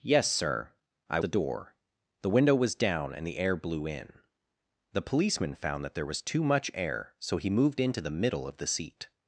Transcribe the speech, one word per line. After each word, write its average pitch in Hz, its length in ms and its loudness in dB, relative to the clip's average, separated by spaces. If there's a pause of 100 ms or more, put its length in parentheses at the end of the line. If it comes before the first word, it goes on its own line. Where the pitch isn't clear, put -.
"Yes, 139 300 4
sir." 58 400 0 (380)
I 82 120 2
the 90 60 0
door. 73 480 -2 (460)
The 98 80 -2
window 139 240 6
was 123 220 2
down 80 380 0
and 76 120 -8
the 82 120 -4
air 92 180 2
blew 80 300 -4
in. 76 260 -8 (800)
The 98 100 -2
policeman 131 520 0
found 71 300 -4
that 69 100 -8
there 78 120 -2
was 76 160 -6
too 160 220 -2
much 143 300 0
air 73 460 -6
so - 180 -2
he 95 120 -2
moved 131 300 2
into 127 220 0
the 76 80 -4
middle 76 380 -2
of 67 100 -8
the 73 100 -6
seat. - 420 -8 (200)